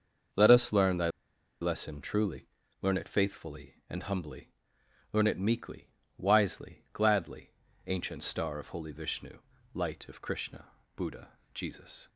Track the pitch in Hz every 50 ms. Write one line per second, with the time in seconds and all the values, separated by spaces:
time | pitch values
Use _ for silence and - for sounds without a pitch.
0 | _ _ _ _ _ _ _ - 104 110 123 123 - - 107 101 95 95 90 87
1 | 85 85 - _ _ _ _ _ _ _ _ _ 85 87 82 - - - 73 73
2 | - - - 104 107 95 71 65 - _ _ _ _ _ _ _ - 98 95 92
3 | - - - 104 98 98 - - - 80 73 73 - - _ _ _ _ 87 87
4 | - - 98 92 80 73 65 - - _ _ _ _ _ _ _ _ _ _ _
5 | _ _ - 107 104 107 78 - 95 107 120 120 - - - - - _ _ _
6 | _ _ _ - - 95 104 107 104 92 - - - - - - _ _ _ -
7 | 107 110 104 98 82 - - - - _ _ _ _ _ _ _ _ 92 92 90
8 | - - 85 73 - - - - 82 80 73 73 71 - - 85 78 78 71 73
9 | 78 71 - - 71 69 - - _ _ _ _ _ _ - 90 87 85 80 -
10 | - - 80 - - - - - - - - - - - _ _ _ _ _ -
11 | 92 80 - - 73 - _ _ _ _ _ - 90 78 71 - - - - -
12 | - - _